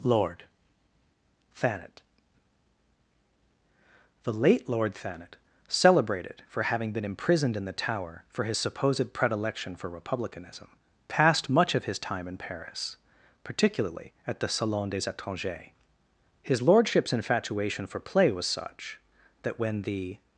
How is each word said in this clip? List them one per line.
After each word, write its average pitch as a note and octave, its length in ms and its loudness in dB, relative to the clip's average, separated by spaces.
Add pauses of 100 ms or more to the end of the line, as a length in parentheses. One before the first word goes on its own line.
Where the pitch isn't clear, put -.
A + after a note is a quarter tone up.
LORD G#2 420 2 (1080)
THANET - 480 -4 (2250)
The A#2 100 -2
late D3 340 4
Lord A2+ 280 0
Thanet, E2+ 400 -12 (320)
celebrated A2+ 800 4
for - 160 -4
having A2+ 280 -2
been G#2+ 140 -4
imprisoned C#3+ 500 2
in G2 100 -4
the F#2+ 60 -6
Tower F#2 560 -6
for - 180 -4
his A2 120 -2
supposed C3 560 0
predilection G#2+ 640 -2
for F2+ 140 -8
republicanism, F2+ 800 -8 (400)
passed D#3 400 4
much D#3 260 4
of B2+ 80 0
his G2+ 160 -4
time F2+ 300 -6
in F2+ 80 -10
Paris, - 580 -12 (480)
particularly G2+ 680 -2 (120)
at A#2+ 140 -6
the - 80 -2
Salon G#2 420 -2
des G2 200 -2
Etrangers. F#2 600 -8 (680)
His B2 200 0
lordship's F3+ 500 4
infatuation G#2+ 720 -2
for G2 140 -8
play F3+ 320 2
was F2 160 -4
such, - 520 -8 (440)
that A#2 160 -6
when A2 220 -2
the F#2+ 380 -6 (200)